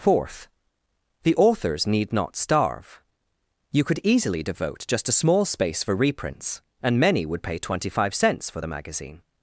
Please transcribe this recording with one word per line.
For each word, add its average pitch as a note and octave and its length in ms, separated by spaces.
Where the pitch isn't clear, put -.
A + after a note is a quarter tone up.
Fourth: B2 460
The E3 140
authors E3 500
need G#2+ 260
not G2+ 240
starve. - 680
You C#3+ 120
could E3+ 200
easily E3 380
devote D#2+ 460
just - 200
a B2 100
small F#3 280
space - 380
for G2+ 120
reprints, A2 680
and A#2+ 180
many D3+ 240
would D#2+ 200
pay E2+ 160
twenty F#2+ 280
five G2+ 280
cents - 340
for D#2+ 140
the D#2+ 60
magazine. D2+ 560